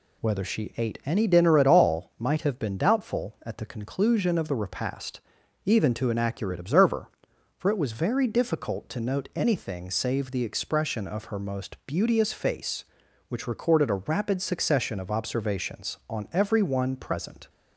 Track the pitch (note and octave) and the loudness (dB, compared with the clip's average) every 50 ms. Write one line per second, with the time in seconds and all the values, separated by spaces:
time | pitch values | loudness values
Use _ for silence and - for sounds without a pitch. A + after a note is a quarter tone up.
0 | _ _ _ _ - A2+ G#2 G2 F#2 - - - G#2+ - - - A#2 A2+ - - | _ _ _ _ -2 -2 0 -2 -4 -6 -6 -6 -8 -6 -4 -4 -4 -4 -4 -6
1 | _ C3+ D#3+ G3+ A3+ G3 E3+ F3 E3+ E3+ D#3 D3 C3+ C3+ D#3 F3+ B2+ E2+ D#2+ E2+ | _ -2 0 0 2 6 6 6 6 8 6 6 8 8 8 6 6 4 2 -2
2 | - _ _ _ A#2 B2+ D3+ D#3 - D3 B2 - A2 G2+ G2 F#2 C#3 E3+ A3 A3 | -6 _ _ _ -2 0 0 0 0 -2 -2 -2 -4 -4 -2 2 2 2 2 2
3 | - - - E2+ E2+ G#2+ - _ - A#2 - - G#2+ - - G#2+ G#2 - - - | 0 -4 -6 -4 -4 -6 -12 _ -10 -10 -8 -8 -10 -8 -8 -10 -10 -8 -2 0
4 | G3+ A#3 A#3+ G#3+ F3 F3+ E3+ E3+ D#3 D#3 C#3+ A2+ G#2 F#2 - - A2+ G2 - - | 2 2 2 2 2 0 0 0 0 -2 -2 -2 -2 -4 -4 -6 -6 -6 -6 -8
5 | - - - - _ _ _ _ _ _ _ _ _ F#3+ A3 A3+ E3 C3 A#2 - | -14 -14 -14 -16 _ _ _ _ _ _ _ _ _ 2 4 4 4 4 2 2
6 | C3+ B2 A2+ A#2+ A#2+ A#2 - - A2 F#2+ F#2 - E2+ F#2+ B2+ F3 G3 C3+ - C2+ | 0 0 2 2 0 0 -2 -2 -4 -4 -4 -6 -4 2 6 6 6 6 4 -4
7 | - - _ _ - _ _ _ _ _ _ _ - F#3+ A3 G#3 D3+ A#2 A2 A2+ | -6 -12 _ _ -20 _ _ _ _ _ _ _ -2 0 0 0 -2 -4 -2 -2
8 | D#3 G3+ B3+ C4+ C4+ A3+ G3 A#3 B3 - E3 - - - G2 G2+ - _ - A#2+ | -2 0 2 2 0 2 2 0 2 2 -2 -4 -2 -4 -4 -4 -6 _ -6 -4
9 | A2+ A#2+ C3+ C#3 C3+ - _ D#3+ G3+ A#3+ G#3 - - - F#2 F2+ F2+ F#2 - - | -2 -2 -2 -2 -4 -4 _ 0 2 2 0 0 -2 -6 -6 -6 -6 -6 -4 -2
10 | - B2+ C3 C#3 C#3 C3 C3 B2+ A#2+ G#2+ - - - _ D#3 D3+ D#3 - - A#2 | 0 0 0 0 -2 -2 -2 -2 -2 -2 -4 -6 -4 _ 0 0 0 -2 -4 -4
11 | G2+ E2+ F#2+ G#2+ - - G#2+ G2+ G2+ G2 G2+ G2+ G2 - - - _ - C#3 F3 | -4 -4 -6 -6 -6 -6 -6 -6 -4 -4 -6 -6 -8 -10 -14 -16 _ -4 -2 0
12 | G#3+ A3+ A3+ A3 G#3+ - - - - C3 E2+ - - - - - - _ _ _ | 0 2 2 2 0 0 -4 -2 -2 -2 -2 -2 -6 -10 -10 -10 -12 _ _ _
13 | _ _ _ _ _ _ B2 A2+ - B2 A2+ - - - E3 D3+ D3 A2+ G#2 F#2+ | _ _ _ _ _ _ -8 -6 -4 -6 -6 -2 2 4 4 4 4 2 0 -2
14 | G2+ - D#3 F#3+ G#3+ - G3 F3+ - - F#3+ - - - D#3 C3 - - A2+ G2 | 0 -2 -2 0 0 0 -2 -2 -2 -4 -4 -4 0 2 2 2 2 -2 -4 -6
15 | F#2 F#2 G#2+ A2+ G#2+ - - A#2 G#2 A2 G2+ F#2 - - - - - - - _ | -4 -2 -2 -2 -2 -2 -4 -2 0 0 -2 -2 -4 -6 -8 -10 -10 -12 -12 _
16 | _ - A2 G#2+ G#2 - - F3 G#3 G3 A3 A3 G3+ D3 C3 B2+ B2+ C3 C3 C3 | _ -8 -6 -6 -6 -2 -2 -2 0 2 2 2 2 2 2 0 0 0 -2 -6
17 | - - F2+ E2+ - - - - - - _ _ _ _ _ | -4 -6 -4 -4 -4 -10 -14 -18 -20 -20 _ _ _ _ _